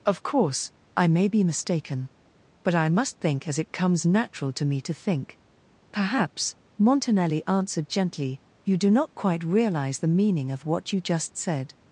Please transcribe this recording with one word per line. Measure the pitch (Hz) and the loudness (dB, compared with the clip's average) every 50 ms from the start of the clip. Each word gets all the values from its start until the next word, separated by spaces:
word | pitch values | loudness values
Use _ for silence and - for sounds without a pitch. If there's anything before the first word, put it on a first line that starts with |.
| _ | _
Of | 208 190 - _ | 0 -2 0 _
course | - - 277 202 143 131 - - - _ _ _ _ _ | -2 2 2 2 2 0 -4 -8 -10 _ _ _ _ _
I | - 175 | 2 2
may | 170 160 170 190 | 4 4 4 2
be | 208 208 214 190 | 2 2 2 2
mistaken; | 170 151 - - - 180 156 - - 139 131 131 131 _ _ _ _ _ _ _ _ _ _ _ | 2 0 -2 -2 -2 -2 -2 -2 -4 -6 -6 -6 -10 _ _ _ _ _ _ _ _ _ _ _
but | 190 170 | 0 2
I | 170 160 160 | 2 2 2
must | 165 202 269 - - _ | 2 2 0 -2 -6 _
think | - 165 143 135 - | -2 -2 -2 -2 -4
as | 160 139 156 | -4 -4 -4
it | 156 _ | -4 _
comes | - - 180 180 180 160 - | -4 -2 0 2 2 2 2
natural | 170 185 214 240 - - - 143 135 131 | 2 2 2 0 -2 -6 -6 -6 -6 -4
to | - 151 | -2 -2
me | 143 143 139 | -2 -2 -2
to | - - 165 | -4 -6 -8
think." | - - 208 175 135 - - - _ _ _ _ _ _ _ _ _ _ _ | -6 -2 -2 -2 -2 -4 -8 -14 _ _ _ _ _ _ _ _ _ _ _
"Perhaps," | - 208 196 196 233 269 160 147 _ - - - - _ _ _ _ - | -4 -2 -2 0 0 -2 -2 -2 _ -8 -8 -8 -8 _ _ _ _ 2
Montanelli | 208 233 269 285 - 262 220 190 180 160 151 160 - | 4 4 4 2 2 2 2 2 2 2 0 -2 0
answered | - 190 196 190 190 - 165 147 _ | 0 0 0 0 -2 -4 -6 -6 _
gently, | - 202 190 175 - - 139 131 131 - _ _ _ _ _ | -2 -2 -2 -2 -2 -4 -6 -6 -6 -8 _ _ _ _ _
"you | 196 190 | 0 0
do | 170 202 202 | 2 4 4
not | 208 254 311 - _ | 4 4 2 -2 _
quite | - - 196 170 170 170 | -2 0 0 0 0 -2
realize | 160 180 220 233 220 175 151 135 135 135 - | 0 2 2 2 2 0 -2 -2 -2 -4 -2
the | - 160 165 | 0 2 2
meaning | 185 208 214 185 151 131 131 | 4 2 2 2 0 -2 -4
of | 135 135 - | -6 -6 -2
what | 151 160 185 - - - | -2 -2 -2 -2 -4 -4
you | 190 | -4
just | 180 - 175 160 - - _ | -2 0 -2 -2 -2 -6 _
said. | - - 190 160 135 131 151 - _ _ _ | -8 -4 -4 -2 -2 -4 -8 -12 _ _ _